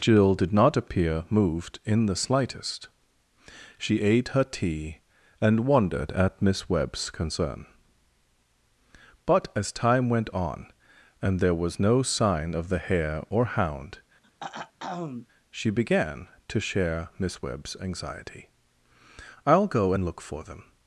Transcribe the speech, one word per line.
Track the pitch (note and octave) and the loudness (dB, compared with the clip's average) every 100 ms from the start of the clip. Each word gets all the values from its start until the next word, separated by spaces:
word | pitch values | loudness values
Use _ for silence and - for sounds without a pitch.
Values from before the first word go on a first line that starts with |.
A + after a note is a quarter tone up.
Jill | - A2 G2 | 6 6 6
did | F#2+ F2 | 4 2
not | G#2 B2+ | 4 4
appear | C3 - G2 E2 D#2+ E2+ | 2 -2 -2 0 -2 0
moved | G#2+ F#2+ D#2+ - - | 2 2 0 -6 -12
in | - A2 G#2+ | 0 0 2
the | |
slightest. | F2+ - C3+ B2 - - - - _ _ _ _ _ - - - _ | -2 0 0 0 -6 -10 -10 -16 _ _ _ _ _ -20 -20 -20 _
She | - G#2+ | -2 2
ate | G#2 A#2 B2 | 4 2 2
her | C3+ | -2
tea | C3 - F#2 D#2 D#2 D#2 _ _ _ _ | -2 -2 -4 -4 -8 -12 _ _ _ _
and | A2 A2+ B2+ | 2 2 4
wondered | A2+ F#2+ - D2+ | 2 2 -2 -4
at | - F#2 - | 0 0 2
Miss | G2 F#2+ - | 0 0 -2
Webb's | F2 C2 - - | -2 -2 -6 -10
concern; | - D#2+ - D2+ A1+ - _ _ _ _ _ _ _ _ _ _ _ _ - - _ - | -6 -6 -2 -4 -6 -16 _ _ _ _ _ _ _ _ _ _ _ _ -20 -20 _ 2
but | F3+ - | 2 2
as | - G2 | -4 -4
time | - A#2 B2+ B2 | 0 2 4 2
went | A#2 A2 | 0 0
on, | F#2 E2+ - - _ _ - _ _ | -2 -4 -6 -14 _ _ -20 _ _
and | F#2+ F#2 | 0 2
there | F#2 | 2
was | E2+ F2 - | 2 0 2
no | G2+ B2+ | 2 4
sign | C3 - A2 D#2+ E2 | 2 0 2 2 -2
of | E2 F2 | -4 -2
the | F2+ | -4
hare | - F#2 D#2 D#2 - | 0 0 0 -6 -4
or | G#2 | -2
hound, | B2 - E2+ C#2 C#2+ - _ _ _ _ - - - _ - F3 D#3+ B2 - _ _ | 0 0 -2 -4 -12 -18 _ _ _ _ -14 -14 -16 _ -10 -8 -8 -10 -14 _ _
she | - A#2 | -4 -2
began | G#2 A2+ F#3+ E2+ C#2 - - - | 0 0 0 0 -8 -16 -20 -6
to | A2+ | -4
share | - G2+ F2 E2 E2 - | -2 -2 0 -2 -8 -6
Miss | F#2 - | -6 -4
Webb's | C#2+ C2+ - - | -10 -10 -12 -10
anxiety. | F#2+ F2 D2 - - - - _ _ _ _ _ - - - - - | -8 -8 -10 -12 -16 -18 -20 _ _ _ _ _ -20 -20 -20 -8 2
"I'll | E3+ G3+ | 4 4
go | A#2+ F#2+ | 2 2
and | F#2+ | 2
look | F2+ - | -2 -6
for | - D2+ | -12 -14
them." | D#2 - - _ | -14 -18 -20 _